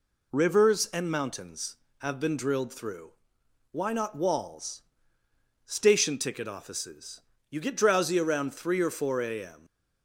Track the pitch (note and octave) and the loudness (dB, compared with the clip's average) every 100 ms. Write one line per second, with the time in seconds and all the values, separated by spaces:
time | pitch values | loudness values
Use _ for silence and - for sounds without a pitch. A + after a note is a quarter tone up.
0 | _ _ _ C3+ E3+ F#3+ A3 G#3 - F3 | _ _ _ 2 4 8 6 6 0 -2
1 | F3 D#3 C3+ - F2+ D#2+ - - _ _ | -2 -2 -2 -6 -14 -10 -12 -12 _ _
2 | C#3+ C3+ D#3 D3+ C3 C3+ B2+ - A2+ F2 | -6 -2 -2 -2 0 -2 -2 -6 -8 -8
3 | D#2+ _ _ _ _ _ _ D3 G3+ A3+ | -16 _ _ _ _ _ _ -4 -2 -2
4 | G#3+ C#3+ F3+ D3+ F2+ D#2 - - _ _ | -4 -2 0 0 -4 -12 -14 -14 _ _
5 | _ _ _ _ _ _ _ - G#3+ G3+ | _ _ _ _ _ _ _ 4 6 6
6 | - C3+ C#3 - G#2+ G2 - F#2 F#2 D2+ | 2 -2 -6 -6 -10 -10 -12 -10 -10 -14
7 | - - _ _ _ D3 A3 G#3 G#3+ F#3 | -18 -20 _ _ _ -6 -6 4 4 6
8 | D#3+ F3 D#3+ D3 C#3 - E3 F3+ E3 - | 4 2 2 0 -2 -4 -2 0 0 -2
9 | C#3 B2+ A#2 A2 F#2 D#2 D#2+ _ _ _ | -2 -2 -2 -6 -10 -16 -20 _ _ _